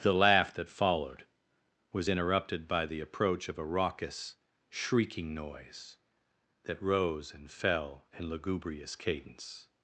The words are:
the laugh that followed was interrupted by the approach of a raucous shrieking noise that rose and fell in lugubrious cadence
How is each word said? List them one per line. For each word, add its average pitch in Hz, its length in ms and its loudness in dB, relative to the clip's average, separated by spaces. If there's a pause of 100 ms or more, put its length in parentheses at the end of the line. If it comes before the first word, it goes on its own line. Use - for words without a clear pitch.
the 101 120 4
laugh 95 420 8
that 82 140 -6
followed 78 560 0 (640)
was 92 180 0
interrupted 90 600 0
by 85 180 0
the 78 160 -6
approach 90 480 0
of 80 80 -8
a 80 80 -6
raucous 85 680 -4 (340)
shrieking 107 640 0
noise 73 640 -12 (680)
that 82 180 -6
rose 90 520 0
and 73 160 -16
fell 78 560 -2 (120)
in 85 120 -6
lugubrious 80 680 -4
cadence - 760 -8 (140)